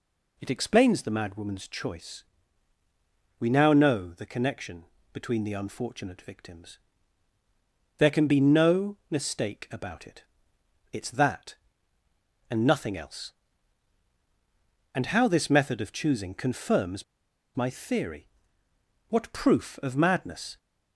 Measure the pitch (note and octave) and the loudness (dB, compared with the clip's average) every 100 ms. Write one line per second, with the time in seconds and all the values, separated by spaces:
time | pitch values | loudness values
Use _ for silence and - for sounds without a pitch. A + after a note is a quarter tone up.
0 | _ _ _ _ B2 C3 - G#3+ C4 E3+ | _ _ _ _ -8 -6 2 4 4 2
1 | - G#2+ G#2 F#2+ G2+ G2 - - C3 E2+ | -2 -4 -4 -6 -8 -8 -10 -10 -10 -10
2 | - - _ _ _ _ _ _ _ _ | -16 -20 _ _ _ _ _ _ _ _
3 | _ _ _ _ A#2 C3+ D3+ D3 D3 A2 | _ _ _ _ 2 4 6 8 6 4
4 | F2+ F2 G#2+ B2 B2+ B2+ - E2+ D#2+ _ | -4 -14 -10 -4 -4 -4 -14 -14 -18 _
5 | _ A2 - A#2 G#2+ G2+ G2+ - A#2+ - | _ -14 -4 -4 -2 -6 -8 -8 -10 -8
6 | G2+ F2+ - G2 - E2+ F2 - _ _ | -14 -14 -18 -18 -20 -20 -20 -20 _ _
7 | _ _ _ _ _ _ _ _ _ _ | _ _ _ _ _ _ _ _ _ _
8 | D3+ D3+ D3+ C#3+ C#3 D#3 E3 F#3 G3+ G3+ | 2 4 2 4 6 6 6 2 -2 -10
9 | _ D3+ - - A2 - - - F#2+ D#2+ | _ -6 -4 -6 -6 -8 -14 -12 -12 -12
10 | - - _ _ _ _ _ _ _ G#2 | -18 -20 _ _ _ _ _ _ _ -12
11 | - A#2+ C#3+ - - - _ _ _ _ | -8 0 0 0 -16 -20 _ _ _ _
12 | _ _ _ _ _ A2+ B2 D3 A#2 F#2 | _ _ _ _ _ 0 2 2 -2 -10
13 | D2 - - _ _ _ _ _ _ _ | -12 -14 -16 _ _ _ _ _ _ _
14 | _ _ _ _ _ _ _ _ _ - | _ _ _ _ _ _ _ _ _ -4
15 | B2 G#3 B3 E3+ - C#3+ C3+ B2 G#2+ - | 0 2 4 2 4 4 4 -4 -6 -4
16 | D#3 B2 F#2 F#2+ C3 A#2+ - G#3 F#2 G2 | 0 0 -4 -4 -4 -4 0 0 0 -8
17 | - _ _ _ _ - B2+ - - A#3+ | -12 _ _ _ _ -4 -4 -6 -6 -4
18 | G#2+ D2 _ _ _ _ _ _ _ _ | -4 -10 _ _ _ _ _ _ _ _
19 | _ A3+ - - F3 C3+ - - C#3 C3 | _ -4 -4 0 4 4 0 -10 -4 2
20 | E3+ F#3 - E2 - - _ _ _ | 2 2 -4 -14 -14 -18 _ _ _